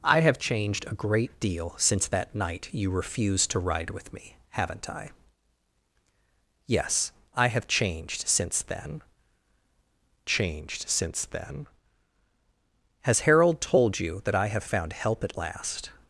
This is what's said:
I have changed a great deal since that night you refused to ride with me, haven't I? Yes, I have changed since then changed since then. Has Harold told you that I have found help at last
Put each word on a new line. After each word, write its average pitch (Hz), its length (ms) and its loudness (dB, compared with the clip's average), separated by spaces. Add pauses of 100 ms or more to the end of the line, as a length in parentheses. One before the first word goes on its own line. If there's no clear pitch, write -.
I 156 180 6
have 147 180 6
changed 104 480 -2
a 110 80 -4
great 107 440 0
deal 85 380 -2
since - 300 2
that - 260 -2
night 87 380 -4
you 101 180 -2
refused 95 600 0
to - 80 0
ride 82 320 -2
with - 200 -12
me, - 260 -18 (120)
haven't - 400 -4
I? - 220 -10 (1600)
Yes, - 440 0 (240)
I 123 120 4
have 117 200 -2
changed - 600 -2
since - 340 0
then 147 400 -8 (1200)
changed - 640 -4
since - 360 -2
then. - 420 -10 (1400)
Has - 180 4
Harold 160 400 6
told 120 380 4
you 85 260 -4
that 104 100 2
I 98 120 2
have 104 160 -2
found 85 300 -2
help - 300 -2
at - 160 -6
last - 540 -8 (180)